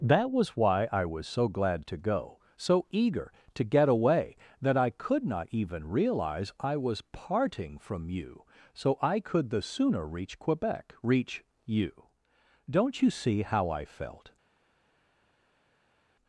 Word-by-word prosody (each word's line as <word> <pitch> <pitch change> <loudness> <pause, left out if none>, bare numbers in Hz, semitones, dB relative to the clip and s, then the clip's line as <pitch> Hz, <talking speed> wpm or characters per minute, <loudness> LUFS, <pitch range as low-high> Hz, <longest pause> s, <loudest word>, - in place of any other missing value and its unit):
That 215 - +5
was 235 - +1
why 110 0 +4
I 95 -3 +1
was 80 -1 -7
so 120 -1 +1
glad 95 -7 -1
to - - -7
go, - - -3 0.2
so 180 0 +3
eager 225 +3 0 0.2
to - - -1
get 145 +7 +6
away 120 -1 +4 0.2
that 135 0 +3
I 125 -2 +4
could 270 - -1
not 220 - -3
even 85 -9 -4
realize 95 +5 0
I 140 +2 -1
was 125 -7 -2
parting 75 - -2
from 80 +3 -8
you 90 -2 -8 0.3
so 135 0 +1
I 205 - +2
could 170 - -1
the - - 0
sooner 270 - 0
reach 85 +4 -9
Quebec 160 +8 -2
reach 125 +1 +1 0.2
you! 110 -5 -2 0.6
Don't 220 - +2
you 255 -3 +7
see 105 -4 0
how - - +1
I - - -4
felt? - - -13
120 Hz, 145 wpm, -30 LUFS, -, 0.6 s, you